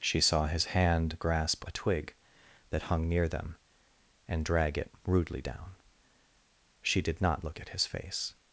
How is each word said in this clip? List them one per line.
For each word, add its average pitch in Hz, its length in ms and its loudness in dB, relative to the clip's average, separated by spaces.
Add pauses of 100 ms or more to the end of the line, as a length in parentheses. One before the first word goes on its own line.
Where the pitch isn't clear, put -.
She - 180 0
saw 78 280 2
his 82 180 0
hand 85 540 4
grasp 80 480 0
a 85 60 -12
twig 82 420 -2 (560)
that 78 120 -2
hung 82 260 0
near 85 180 4
them, 80 300 -6 (680)
and 80 180 -2
drag 78 340 2
it - 140 -6 (120)
rudely 85 380 2
down; 85 320 -8 (1040)
she - 200 0
did 82 200 -4
not 87 220 2
look 78 180 -8
at - 100 -14
his - 140 -4
face. - 480 -8 (200)